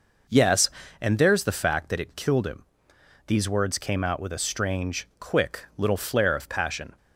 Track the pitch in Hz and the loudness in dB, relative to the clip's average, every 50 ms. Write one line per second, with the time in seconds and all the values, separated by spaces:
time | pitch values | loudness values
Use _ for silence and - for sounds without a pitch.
0 | _ _ _ _ _ _ 107 135 120 95 92 95 - - - - - - - - | _ _ _ _ _ _ 4 6 6 6 6 4 2 0 -2 -16 -20 -20 -12 -4
1 | - 107 104 104 151 185 208 196 - 107 - - - 85 78 78 - - 98 85 | 0 0 2 4 4 4 4 2 0 -4 -4 0 0 0 0 -2 -4 -4 -6 -6
2 | 80 - _ - - 147 139 131 101 82 - - - _ _ _ _ _ _ _ | -6 -8 _ -4 -2 0 0 0 0 -2 -8 -10 -18 _ _ _ _ _ _ _
3 | _ _ - _ _ - 110 107 98 95 101 104 101 98 - - - - 101 95 | _ _ -20 _ _ 0 0 0 0 0 0 0 0 0 -2 -4 -4 -2 -2 0
4 | 95 90 87 - 95 95 85 85 - - - - 104 95 95 92 90 92 87 - | 0 -2 -2 -4 -6 -8 -6 -6 -6 -6 -2 -2 -2 -2 -2 -2 -4 -4 -6 -8
5 | - _ _ _ - - - 147 87 - - - - - _ - 95 104 101 92 | -10 _ _ _ -8 -2 0 0 0 0 -6 -16 -16 -18 _ -2 0 0 0 0
6 | - - - 117 104 90 76 71 - - - 98 85 80 - - 76 - - _ | -2 -2 0 2 2 2 2 0 -4 -6 -4 -2 -2 -2 -4 -8 -12 -14 -18 _
7 | _ _ _ | _ _ _